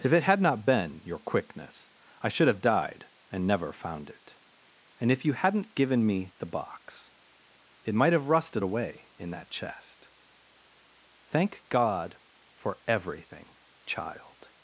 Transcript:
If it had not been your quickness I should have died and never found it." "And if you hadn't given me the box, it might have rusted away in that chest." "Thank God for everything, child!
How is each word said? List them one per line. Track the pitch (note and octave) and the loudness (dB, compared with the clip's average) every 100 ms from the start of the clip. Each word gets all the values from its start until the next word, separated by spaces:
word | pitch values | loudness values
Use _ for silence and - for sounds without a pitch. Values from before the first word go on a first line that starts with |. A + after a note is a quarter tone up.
If | B2+ | 4
it | E3+ | 4
had | D3+ G3 | 4 4
not | F3+ B2 | 4 2
been | G#2+ B2+ E2 D#2 | 2 2 0 -8
your | E2+ E2 | -10 -10
quickness | - G#2+ - - C#2 - - _ - - | -2 -2 -2 -16 -16 -18 -20 _ -20 -6
I | A2+ | -6
should | - D#3 | 2 2
have | G2+ | 4
died | A#2+ G#2 D2 - - _ _ | 2 2 0 -10 -20 _ _
and | F#2+ F#2 | -2 0
never | G2+ D2+ | 0 -2
found | - E2+ D#2 D2 | -8 -10 -10 -12
it." | - - - _ _ _ _ _ _ | -18 -20 -20 _ _ _ _ _ _
"And | A#2+ | 0
if | B2+ | 2
you | D3+ | 0
hadn't | B2+ F#3+ G#3 F#3 | 2 0 0 -4
given | - C3 B2 | -2 2 4
me | A2 F#2+ F2+ _ | 4 0 -4 _
the | |
box, | F2 - - - - - - _ _ _ _ _ _ _ | -8 -8 -8 -16 -20 -20 -20 _ _ _ _ _ _ _
it | - | -2
might | G#2+ D3 | 2 4
have | E3 C#3 | 4 2
rusted | D#3+ D#3+ A2 | 0 0 -4
away | F#2+ A2 G2 - - - | -2 -4 -6 -10 -20 -12
in | F2 | -10
that | E2+ E2+ | -10 -12
chest." | - F#2+ - - - - _ _ _ _ _ _ _ _ _ _ _ | -10 -10 -12 -20 -20 -20 _ _ _ _ _ _ _ _ _ _ _
"Thank | _ D3+ G3+ - _ | _ 0 0 -4 _
God | B2+ A#2 F#2 E2+ - _ _ _ | 2 2 0 -6 -12 _ _ _
for | _ G#2+ F#2+ - | _ -8 -6 -2
everything, | A2 F2+ D#2 - D#2+ - _ _ _ | -2 -2 -10 -14 -20 -20 _ _ _
child! | - - D#2+ D#2 - _ - _ | -10 -8 -8 -12 -20 _ -20 _